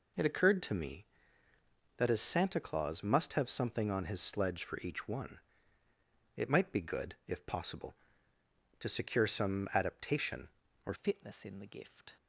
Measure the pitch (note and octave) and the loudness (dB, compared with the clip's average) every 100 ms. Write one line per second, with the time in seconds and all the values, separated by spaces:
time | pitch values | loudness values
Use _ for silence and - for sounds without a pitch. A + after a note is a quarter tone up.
0 | _ - D#3 - F#3 G3 - F#2+ C#2+ D#2+ | _ 0 0 4 4 4 0 -2 -2 -8
1 | - _ _ _ _ _ _ _ _ - | -16 _ _ _ _ _ _ _ _ 0
2 | A#2+ A2+ - E3+ F#3+ F3 - D#2+ D2+ D#2+ | 2 4 4 4 2 0 -2 -2 0 -2
3 | G2+ C#3 - - B2+ - B2 A#2 G#2+ F#2+ | 4 4 4 0 0 0 0 0 0 0
4 | E2+ G2 - - F#2+ F2+ - - F#2 - | -2 0 0 2 0 0 -8 -6 -6 -6
5 | - A#2+ G#2 - _ _ _ _ _ _ | -6 -6 -6 -14 _ _ _ _ _ _
6 | _ _ _ - - D3+ F#3+ G#2+ E2 - | _ _ _ -6 2 2 4 -2 -2 -4
7 | - - - - - F2+ - - - - | -4 -10 -6 -6 -2 -4 -4 -6 -10 -12
8 | _ _ _ _ _ _ _ _ A2 - | _ _ _ _ _ _ _ _ -2 -2
9 | - B2 G#2+ - G2+ G2 G2 G2 F#2 - | 0 4 4 4 0 0 2 2 2 -4
10 | - D3 - - C2 _ _ _ - - | -2 -2 -2 -6 -12 _ _ _ -8 -4
11 | G#3 - - - G#2 G2 G2+ - - - | -2 -4 -8 -14 -14 -12 -14 -14 -16 -18
12 | - - | -20 -20